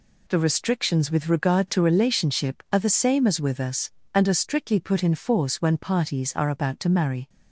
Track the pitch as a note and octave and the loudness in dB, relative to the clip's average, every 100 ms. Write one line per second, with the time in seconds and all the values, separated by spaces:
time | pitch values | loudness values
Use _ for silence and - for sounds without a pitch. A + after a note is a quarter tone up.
0 | _ _ _ F3 D#3+ - - B3 - E3 | _ _ _ 0 0 0 -2 -2 0 0
1 | D3 D#3 D#3 E3 F#3 F3+ F#3+ - E3+ F3 | 2 -2 0 0 2 2 0 0 2 4
2 | A#3+ - D3+ - C3+ - - G3 G#3 - | 2 0 -2 -2 -4 -6 -2 0 0 0
3 | B3 C#4 A#3+ D#3+ C#3+ C3 C3 C3+ - - | 2 2 2 0 -2 -2 -4 -6 -10 -14
4 | - G3 G3 F3+ - D4 - G#3 - F#3+ | -4 0 2 0 -2 -4 0 -4 0 0
5 | F3 D#3+ - A3+ C3+ - D#3+ D#3+ - F#3 | 0 0 0 0 0 -2 0 0 0 -2
6 | D#3 C3+ C3 - D3 C#3 C3+ C3+ F3 F#3 | -2 -4 -4 -2 -2 -2 -4 -2 0 0
7 | D3 B2+ C3+ _ _ | 0 -4 -10 _ _